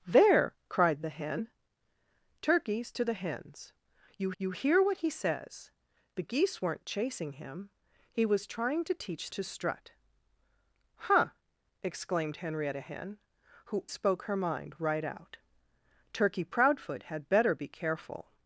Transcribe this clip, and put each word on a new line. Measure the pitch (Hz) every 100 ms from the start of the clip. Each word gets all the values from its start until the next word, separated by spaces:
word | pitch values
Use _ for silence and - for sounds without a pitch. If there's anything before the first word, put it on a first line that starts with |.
| -
"There!" | 226 415 240 - _ _
cried | - 175 147
the | 160
hen | 156 143 131 220 _ _ _ _ _ _ _ _ _
turkeys | - 330 - 214 240
to | -
the | 233
hens. | 214 175 135 - 143 - _ _ _ _ _
"You | 190 190
you | 190
hear | 185 269 349
what | 392 381
he | 320
says. | - 175 135 - - - _ _ _ _ -
The |
geese | 170 254 370 -
weren't | 175 156
chasing | - 196 254 - 151
him. | 135 135 147 202 _ _ _ _
He | -
was | 226 202
trying | - - 233 311
to | 330
teach | 359 - 160 -
to | -
strut." | 185 - 170 - - _ _ _ _ _ _ _ _ _ _
"Huh!" | _ - 381 - _ _ _ _ _
exclaimed | 190 - - 175 156 151
Henrietta | 170 156 147 143
Hen, | - - 190 208 _ _ _ -
who | - 202 -
spoke | - 202 185
her | - 196
mind | 175 143 143 -
right | 156 156
out. | 151 - 165 - _ _ _ _ _ _ _
"Turkey | - 202 -
Proudfoot | 165 - 262 294 - 139
had | - 156 139
better | 202 240
be | 151 143
careful. | - 165 160 - - - _